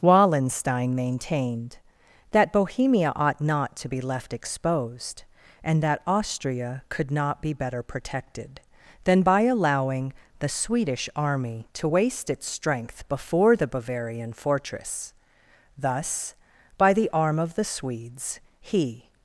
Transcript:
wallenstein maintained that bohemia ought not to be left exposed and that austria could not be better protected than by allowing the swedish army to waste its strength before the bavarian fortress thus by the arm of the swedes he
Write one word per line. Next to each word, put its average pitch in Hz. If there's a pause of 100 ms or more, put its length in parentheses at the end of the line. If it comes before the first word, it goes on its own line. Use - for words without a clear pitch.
wallenstein 139
maintained 123 (540)
that 208
bohemia 202
ought 147
not 147
to -
be 131
left 127
exposed 123 (400)
and 156
that 151
austria 131
could 139
not 143
be 151
better 123
protected - (420)
than 185
by 185
allowing 139 (280)
the 143
swedish 208
army 131
to -
waste 185
its -
strength 123
before 190
the 156
bavarian 117
fortress - (640)
thus 135 (420)
by 190
the 214
arm 156
of 165
the -
swedes 120 (200)
he 135 (200)